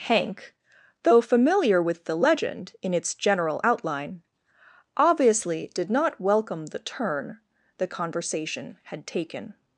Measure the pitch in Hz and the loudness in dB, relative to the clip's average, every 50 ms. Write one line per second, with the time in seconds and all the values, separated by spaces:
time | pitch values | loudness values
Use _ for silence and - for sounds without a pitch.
0 | - - 233 196 151 - 190 - - - _ _ _ _ _ _ _ _ _ _ | 0 2 2 2 2 -2 -8 -12 -16 -20 _ _ _ _ _ _ _ _ _ _
1 | - 240 233 226 233 - 247 233 247 294 370 415 339 226 196 175 170 170 165 - | 4 6 6 6 6 4 4 4 4 4 4 2 2 4 2 2 2 0 -4 -4
2 | _ - 160 165 254 294 330 302 - - - - 185 - - - - 185 180 170 | _ -6 -2 2 2 2 2 2 0 -6 -6 -8 -14 -14 -14 -8 -4 -2 -2 -2
3 | - - - _ - 208 202 180 170 156 147 135 - 226 247 - - 165 147 139 | -2 -4 -8 _ 0 0 2 2 0 -2 -2 0 0 0 0 0 -2 -6 -6 -6
4 | 143 147 185 170 _ _ _ _ _ _ _ _ _ - _ _ _ _ _ - | -6 -10 -12 -14 _ _ _ _ _ _ _ _ _ -20 _ _ _ _ _ 2
5 | 285 339 330 330 277 233 214 - - 175 165 160 - - _ 202 175 175 220 269 | 4 4 4 6 6 4 4 4 -2 -4 -4 -4 -6 -6 _ -4 -2 0 0 0
6 | 320 311 - - 185 196 208 220 220 - 180 165 156 151 - - _ - - - | 0 0 -2 -2 0 2 2 2 2 -2 -8 -8 -8 -10 -10 -10 _ -10 -8 -4
7 | 247 185 151 143 - - - _ _ _ _ _ _ _ _ - 185 180 - - | -4 -2 -2 -4 -6 -8 -14 _ _ _ _ _ _ _ _ -6 -6 -6 -4 -6
8 | 175 165 - 170 165 - - 160 156 156 147 127 127 - - _ _ - - 156 | -6 -4 -4 -6 -6 -4 -6 -6 -6 -6 -8 -8 -10 -14 -16 _ _ -14 -14 -12
9 | 147 - - 190 160 - - 127 - 220 - _ _ _ _ | -12 -6 -6 -6 -6 -6 -10 -12 -12 -12 -16 _ _ _ _